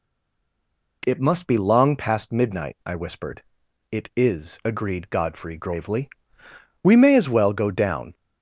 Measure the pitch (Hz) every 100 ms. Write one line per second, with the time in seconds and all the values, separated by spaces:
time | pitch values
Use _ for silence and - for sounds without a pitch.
0 | _ _ _ _ _ _ _ _ _ _
1 | - 127 135 175 - 117 95 117 139 143
2 | - 110 - 117 123 92 71 - - 90
3 | 82 - 76 - _ _ _ _ _ 110
4 | - - 123 85 80 - 117 107 104 90
5 | 82 95 82 80 85 80 92 85 80 110
6 | 139 - _ _ - - _ _ 180 233
7 | 277 269 147 113 104 104 104 95 101 73
8 | 58 - _ _